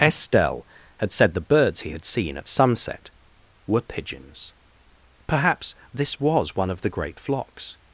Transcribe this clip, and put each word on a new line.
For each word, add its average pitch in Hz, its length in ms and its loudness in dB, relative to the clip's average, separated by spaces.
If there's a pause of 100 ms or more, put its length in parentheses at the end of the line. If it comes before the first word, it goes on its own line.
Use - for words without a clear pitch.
Estelle 85 640 2 (320)
had 104 140 -2
said 90 240 4
the 85 120 -4
birds 143 340 2
he 78 100 -8
had 73 140 -8
seen 80 300 0
at - 140 -6
sunset - 640 0 (580)
were 110 140 2
pigeons. - 720 -12 (760)
Perhaps 156 480 0 (180)
this 139 260 -2
was 143 360 0
one 95 140 0
of 87 120 -6
the 104 80 -2
great 76 300 -6
flocks. - 580 -8 (160)